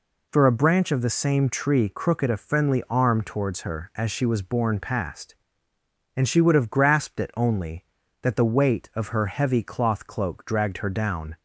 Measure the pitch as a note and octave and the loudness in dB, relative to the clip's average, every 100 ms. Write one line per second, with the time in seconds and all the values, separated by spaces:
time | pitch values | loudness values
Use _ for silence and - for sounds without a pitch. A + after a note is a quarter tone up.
0 | _ _ _ D3 C3+ A#2 D3+ F3+ F3+ C3+ | _ _ _ 4 4 4 4 4 2 0
1 | A#2+ - C#3+ C#3 C3+ - - C#3+ G#2 - | 0 -2 0 2 2 0 0 2 2 0
2 | - D#3+ B2+ G#2+ _ D3+ D3 C3 - B2 | -2 0 0 -2 _ 0 2 0 0 0
3 | B2+ A2+ G#2 G#2+ G2 F#2+ G2 D#2+ F2+ - | 2 2 -2 -4 -4 -4 -6 -8 -8 -4
4 | A2+ - A#2+ A2+ F#2 A#2+ A2+ G#2 - B2 | -4 -2 0 0 -2 -2 0 -2 -4 -6
5 | D#2+ - - _ _ _ _ _ _ _ | -6 -12 -20 _ _ _ _ _ _ _
6 | _ - C3 E3+ E3+ D3+ A2+ C3+ C#3 D3+ | _ -4 0 4 4 4 2 2 2 2
7 | - - G2+ - A#2+ G#2+ E2 E2+ _ _ | -2 -8 -6 -2 0 0 -4 -10 _ _
8 | _ _ C3 B2 A#2 A#2 C#3 A#2 - - | _ _ -4 0 2 4 2 0 -4 -8
9 | G#2+ A2+ G2+ - C#3+ B2+ - - A#2 G#2 | -4 -2 -2 -2 0 0 -2 -2 -2 -2
10 | - - F#2 - - A2 G#2 F2+ G#2 F#2+ | -6 -4 -4 -4 -4 -2 -2 -2 -4 -2
11 | G#2+ F2 D#2+ D#2+ | -4 -4 -8 -12